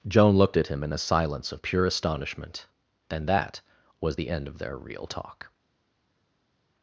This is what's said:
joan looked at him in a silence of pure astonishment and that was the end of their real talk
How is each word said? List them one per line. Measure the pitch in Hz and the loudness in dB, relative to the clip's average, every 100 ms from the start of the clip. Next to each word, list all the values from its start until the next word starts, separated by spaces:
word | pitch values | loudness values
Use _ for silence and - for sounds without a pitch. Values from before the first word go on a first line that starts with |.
| - | 4
joan | 107 104 | 6 8
looked | 98 98 85 | 8 6 4
at | 76 | 0
him | 71 | -4
in | 73 | -4
a | 76 | -6
silence | - 82 78 71 - | 0 2 2 -4 -8
of | - | -10
pure | - 92 | -2 0
astonishment | 92 - 82 76 71 - 76 - - _ _ _ _ | 0 0 -4 -4 -6 -10 -12 -14 -18 _ _ _ _
and | 80 76 | -6 0
that | 92 - - _ _ _ _ | 0 0 -12 _ _ _ _
was | 82 | -4
the | 76 - | -4 -4
end | 82 69 | -4 -6
of | 71 | -10
their | - 67 | -10 -10
real | - - - | -12 -12 -10
talk | - - - - _ _ _ _ _ _ _ _ _ _ _ _ _ | -10 -12 -16 -20 _ _ _ _ _ _ _ _ _ _ _ _ _